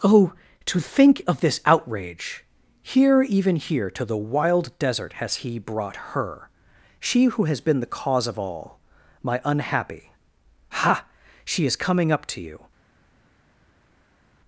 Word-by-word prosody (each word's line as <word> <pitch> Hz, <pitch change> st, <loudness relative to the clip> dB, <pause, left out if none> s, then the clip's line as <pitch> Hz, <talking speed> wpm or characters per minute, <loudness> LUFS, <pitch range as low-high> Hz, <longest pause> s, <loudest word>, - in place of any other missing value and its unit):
Oh! 200 Hz, -3 st, +7 dB, 0.3 s
to 180 Hz, -, +1 dB
think 275 Hz, -, +6 dB
of 175 Hz, -, 0 dB
this 155 Hz, -6 st, +2 dB
outrage! 105 Hz, -, 0 dB, 0.4 s
Here 265 Hz, 0 st, +5 dB
even 195 Hz, -8 st, +2 dB
here 140 Hz, -, -3 dB
to 125 Hz, -, -6 dB
the 110 Hz, -1 st, -3 dB
wild 150 Hz, +11 st, 0 dB
desert 125 Hz, -7 st, -2 dB
has -, -, -4 dB
he 120 Hz, -1 st, -7 dB
brought 110 Hz, -2 st, -8 dB
her; -, -, -6 dB, 0.5 s
she 250 Hz, +1 st, +3 dB
who 230 Hz, -3 st, +1 dB
has 155 Hz, -5 st, -1 dB
been 150 Hz, -5 st, +1 dB
the 120 Hz, -, -7 dB
cause 130 Hz, -3 st, 0 dB
of 115 Hz, -3 st, -6 dB
all, 90 Hz, -5 st, -9 dB, 0.4 s
my 125 Hz, +1 st, -2 dB
unhappy 145 Hz, 0 st, -3 dB, 0.6 s
Ha! -, -, +1 dB, 0.4 s
she -, -, -1 dB
is -, -, +1 dB
coming 175 Hz, -4 st, +1 dB
up 145 Hz, -, -2 dB
to -, -, -6 dB
you! 80 Hz, -3 st, -14 dB
145 Hz, 140 wpm, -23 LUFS, 110-180 Hz, 0.6 s, Oh